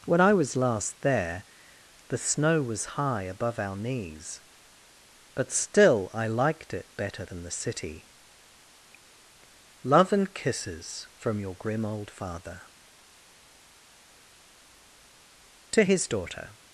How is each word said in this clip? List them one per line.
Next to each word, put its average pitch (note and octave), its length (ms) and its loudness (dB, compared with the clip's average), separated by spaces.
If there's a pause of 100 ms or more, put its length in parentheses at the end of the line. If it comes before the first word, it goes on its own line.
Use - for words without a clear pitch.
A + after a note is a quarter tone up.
When E3+ 160 4
I G3 120 8
was E3 220 2
last B2 460 0
there G2+ 420 0 (640)
the B2+ 100 -4
snow D#3 440 2
was A#2 380 -4
high C3 240 0
above A2 360 -4
our G2 180 -4
knees; G2+ 640 -6 (920)
but - 160 -4
still C#3+ 600 4
I A2+ 140 -2
liked B2 480 0
it - 240 -10
better G2+ 260 -6
than F2 220 -10
the E2+ 80 -10
city... - 540 -8 (1800)
Love D#3+ 300 6
and G3 200 0
kisses - 840 -6
from G#2+ 260 -2
your F#2+ 140 -6
grim A2 300 -4
old G#2 260 -8
father. F2 540 -12 (3000)
TO G#3+ 140 6
HIS F#3 260 4
DAUGHTER G#2 480 -8 (180)